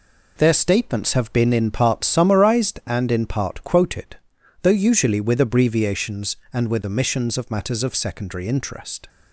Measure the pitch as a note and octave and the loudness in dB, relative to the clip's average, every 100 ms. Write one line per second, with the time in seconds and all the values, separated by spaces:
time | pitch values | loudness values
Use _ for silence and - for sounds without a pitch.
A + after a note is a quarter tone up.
0 | _ _ _ - D#3 E3 - G3+ - A2 | _ _ _ 2 2 2 2 0 2 -4
1 | - A#2+ F#2+ A#2+ A#2 A#2+ A2+ - A#2+ - | 0 -2 0 2 2 2 0 2 2 2
2 | - - F3+ G3 G#3 A#3+ G#3 - - A#2+ | 0 2 4 6 4 4 -2 -8 -4 -2
3 | B2 A#2 A2+ A2 F#2 - - F3 F3 - | 2 0 0 -2 -4 -6 0 2 2 -4
4 | - - _ _ _ _ F3+ G#3 G#3 A#3 | -12 -20 _ _ _ _ 2 2 2 2
5 | B2 G#2 G#2 A#2+ A#2+ B2 B2 A2+ G#2+ G2+ | 2 0 0 0 2 2 2 2 -2 -2
6 | - G2+ G2+ - - B2 A#2 A2+ G2 G#2 | -6 -6 -8 -10 -8 -4 -2 -2 -2 -4
7 | C3+ C3+ A#2+ B2+ - G#2+ - A2+ C3 - | -2 -2 -2 -4 -6 -6 -4 -4 -4 -4
8 | G2+ - F#2+ F2+ F#2 C3+ - - - - | -8 -8 -8 -6 -4 -4 -4 -14 -14 -16
9 | - _ _ | -18 _ _